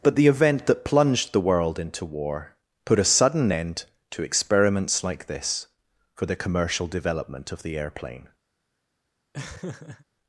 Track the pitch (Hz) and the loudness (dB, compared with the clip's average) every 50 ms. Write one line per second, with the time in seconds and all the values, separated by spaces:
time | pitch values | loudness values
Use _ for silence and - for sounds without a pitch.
0 | - 147 123 139 147 147 135 131 156 151 143 127 - - - - - - 139 143 | 2 4 4 6 6 6 6 6 4 4 4 2 2 0 0 0 0 2 4 4
1 | 147 143 127 117 - - - 104 90 92 90 87 85 82 82 - 82 82 - - | 4 4 2 0 -2 0 0 0 2 4 2 2 2 0 -2 -4 -8 -8 -8 -10
2 | 87 80 76 73 73 73 73 76 73 - _ _ _ _ _ _ _ - 113 101 | -10 -8 -8 -6 -6 -6 -6 -8 -10 -14 _ _ _ _ _ _ _ 2 2 4
3 | 95 - - - 131 135 156 160 135 104 85 82 85 85 82 - - _ _ _ | 4 4 4 6 4 4 4 2 0 2 0 0 -2 -6 -8 -10 -12 _ _ _
4 | _ _ - - 82 - - - - - 104 101 101 101 98 98 95 - - - | _ _ -8 -8 -6 -4 -4 -4 0 2 4 4 4 4 2 0 -2 -2 -4 -2
5 | - 92 85 - - - 78 71 - - - - - _ _ _ _ _ _ _ | -2 -4 -6 -6 -8 -10 -10 -8 -6 -6 -6 -6 -8 _ _ _ _ _ _ _
6 | _ _ _ - 98 82 92 - - 95 87 87 85 85 - - 90 82 95 90 | _ _ _ -6 -4 -4 -4 -4 -4 -2 0 0 0 0 -2 -4 -4 -4 -6 -4
7 | - 90 82 78 - - 67 69 - - 82 - - 85 80 76 73 73 - - | -2 -2 -2 -2 -6 -8 -12 -14 -10 -12 -12 -10 -10 -8 -6 -6 -6 -8 -8 -12
8 | 71 65 60 64 - - _ _ _ _ _ _ _ _ _ _ _ _ _ _ | -12 -12 -14 -16 -20 -20 _ _ _ _ _ _ _ _ _ _ _ _ _ _
9 | _ _ _ _ _ _ _ 147 131 - - - - 175 123 - 151 160 120 _ | _ _ _ _ _ _ _ -12 -12 -12 -12 -12 -12 -12 -12 -12 -16 -18 -20 _
10 | _ _ _ _ _ | _ _ _ _ _